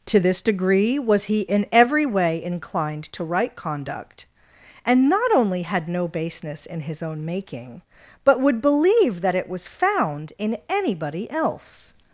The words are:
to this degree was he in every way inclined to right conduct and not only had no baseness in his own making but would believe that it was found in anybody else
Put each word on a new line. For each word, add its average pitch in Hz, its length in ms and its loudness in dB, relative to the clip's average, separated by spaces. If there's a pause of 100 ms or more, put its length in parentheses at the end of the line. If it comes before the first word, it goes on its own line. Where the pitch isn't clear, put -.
to 214 120 4
this 180 220 2
degree 196 580 2
was 214 260 2
he 214 160 0
in 202 300 0
every 254 340 4
way 180 380 0
inclined 160 680 -6
to - 100 -8
right 180 320 -2
conduct 143 720 -8 (600)
and 254 240 6
not 453 240 4
only 190 300 2
had 165 240 -2
no 175 200 -2
baseness 160 580 -6
in 165 160 -8
his 147 200 -8
own 156 220 -6
making 160 580 -8 (420)
but 269 160 4
would 262 220 2
believe 294 600 4
that 180 140 0
it 185 120 -2
was 180 200 -8
found 185 680 -2
in 214 200 -2 (100)
anybody 196 600 -4
else - 640 -6 (200)